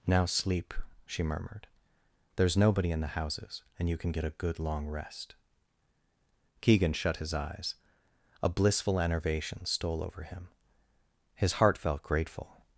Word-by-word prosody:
"Now 90 0 +5
sleep," 90 0 0 0.3
she 90 - -3
murmured. 100 +6 -6 0.7
"There's 90 0 +3
nobody 100 -4 +5
in 80 -1 -1
the 80 - -3
houses 75 0 -5
and 85 0 -1
you 85 - -1
can 85 +1 -3
get 80 -1 -3
a 80 - -3
good 85 +1 -4
long 75 -2 -3
rest." 75 0 -9 1.3
Keegan 95 -8 +6
shut - - 0
his 80 +1 -5
eyes. 75 -3 -4 0.7
A - - +4
blissful 100 +1 +3
enervation 80 -2 -1
stole 80 -2 -1
over - - -8
him. 90 0 -13 0.9
His - - +2
heart - - +5
felt - - -2
grateful. 75 +1 -4
85 Hz, 145 wpm, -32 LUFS, 80-90 Hz, 1.3 s, Keegan